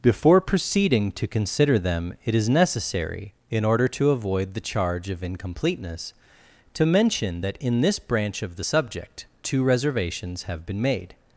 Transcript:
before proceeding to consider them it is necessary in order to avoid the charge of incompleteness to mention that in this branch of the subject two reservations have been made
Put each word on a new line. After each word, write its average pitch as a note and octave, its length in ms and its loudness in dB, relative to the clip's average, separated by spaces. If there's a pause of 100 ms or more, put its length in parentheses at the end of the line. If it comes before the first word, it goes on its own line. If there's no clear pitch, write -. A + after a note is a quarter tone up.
before D#3 400 6
proceeding E3 720 0
to - 160 -6
consider A#2 500 2
them F2 380 -2 (100)
it A#2 80 0
is A2 160 2
necessary G2 840 0 (180)
in A2 120 0
order A2+ 260 2
to C#3 200 0
avoid F#2+ 440 -2
the G#2 80 -6
charge F2+ 480 -2
of F2 140 -6
incompleteness F#2 880 -6 (600)
to D#3 140 2
mention D#3+ 540 2
that G2 160 -4
in A#2+ 240 0
this G3 180 2
branch G#2 420 -2
of F2 140 -8
the G2+ 80 -8
subject - 640 -4 (160)
two C3 220 0
reservations A#2+ 800 0
have E2 240 -8
been G2+ 140 -4
made A2 340 -2 (220)